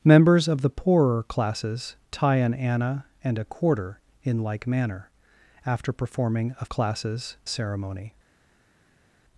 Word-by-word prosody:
Members 160 +2 +9
of 155 -5 0
the 145 - +4
poorer 140 -12 +3
classes 110 +2 -4
tie 140 -2 +2
an 120 -2 +2
anna 125 +2 -2 0.2
and 125 -4 -1
a 110 - -5
quarter 105 - -1 0.2
in 125 -5 -1
like 105 0 -5
manner, 115 -7 -2 0.6
after 125 +1 -2
performing 120 -1 -2
a - - -5
classes 110 +1 -4
ceremony. 100 -1 -6
120 Hz, 120 wpm, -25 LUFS, 110-135 Hz, 0.6 s, Members